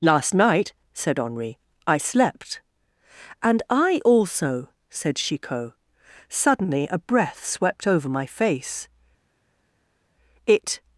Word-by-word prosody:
"Last 155 +1 +4
night," 205 +1 +4 0.2
said 145 -3 -1
Henri, 115 -1 -6 0.3
"I 155 -3 +3
slept" 260 - 0 0.8
"And 230 0 +3
I 320 +6 +3
also," 170 - +2 0.2
said 150 -4 -4
Chicot. 120 -6 -4 0.5
"Suddenly 185 - +1
a 185 - -2
breath 230 +7 -1
swept 185 +3 -1
over 170 -8 +2
my 135 +1 -3
face." 440 - -3 1.6
"It 440 +3 +3
185 Hz, 105 wpm, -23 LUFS, -, 1.6 s, Last